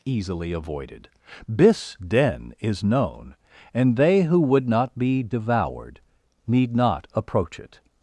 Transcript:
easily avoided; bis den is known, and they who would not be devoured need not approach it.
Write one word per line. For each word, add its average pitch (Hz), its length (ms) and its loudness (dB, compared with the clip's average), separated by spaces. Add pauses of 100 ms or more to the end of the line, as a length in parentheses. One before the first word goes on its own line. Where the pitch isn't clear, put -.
easily 92 460 -4
avoided; 73 580 -10 (440)
bis 190 420 4 (100)
den 85 540 0
is 107 240 -4
known, 78 520 -2 (380)
and 123 220 2
they 175 280 4
who 170 160 2
would 135 280 2
not 120 300 0
be 131 260 0
devoured 104 760 -4 (480)
need 120 280 2
not 117 380 0
approach - 460 -4
it. - 200 -20 (240)